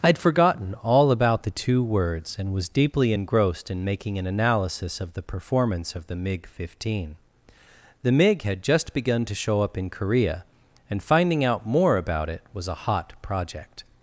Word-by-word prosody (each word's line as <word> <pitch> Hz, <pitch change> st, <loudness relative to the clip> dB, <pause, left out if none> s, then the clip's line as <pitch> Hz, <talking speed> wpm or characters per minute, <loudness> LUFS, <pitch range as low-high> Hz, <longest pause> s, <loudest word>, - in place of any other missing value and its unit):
I'd 170 Hz, -1 st, +7 dB
forgotten 170 Hz, -, +3 dB
all 135 Hz, +5 st, +6 dB
about 115 Hz, -2 st, +3 dB
the 105 Hz, -, -4 dB
two 125 Hz, +6 st, +1 dB
words 85 Hz, -8 st, -2 dB
and 95 Hz, 0 st, -4 dB
was 90 Hz, -2 st, -3 dB
deeply 135 Hz, 0 st, +2 dB
engrossed 100 Hz, -3 st, 0 dB
in 95 Hz, -1 st, -5 dB
making 100 Hz, +1 st, -4 dB
an 95 Hz, -1 st, -4 dB
analysis 100 Hz, -4 st, 0 dB
of 90 Hz, -2 st, -8 dB
the 95 Hz, -, -9 dB
performance 95 Hz, -3 st, -2 dB
of 90 Hz, -2 st, -12 dB
the 90 Hz, -, -8 dB
Mig 95 Hz, 0 st, -5 dB
fifteen. 90 Hz, -1 st, -7 dB, 0.9 s
The 125 Hz, -, +3 dB
Mig 175 Hz, +4 st, +5 dB
had 95 Hz, -2 st, -4 dB
just 160 Hz, +6 st, +2 dB
begun 120 Hz, -4 st, 0 dB
to 105 Hz, -2 st, -7 dB
show 105 Hz, +1 st, 0 dB
up 100 Hz, -, -2 dB
in 95 Hz, 0 st, -4 dB
Korea, 100 Hz, -3 st, -1 dB, 0.4 s
and 100 Hz, -2 st, -5 dB
finding 160 Hz, -1 st, +3 dB
out 120 Hz, -4 st, 0 dB
more 170 Hz, +10 st, +4 dB
about 80 Hz, -3 st, -3 dB
it 80 Hz, -, -9 dB
was 95 Hz, -3 st, -7 dB
a 90 Hz, -, -8 dB
hot -, -, -2 dB
project. 95 Hz, -4 st, -8 dB
100 Hz, 180 wpm, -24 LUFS, 90-125 Hz, 0.9 s, I'd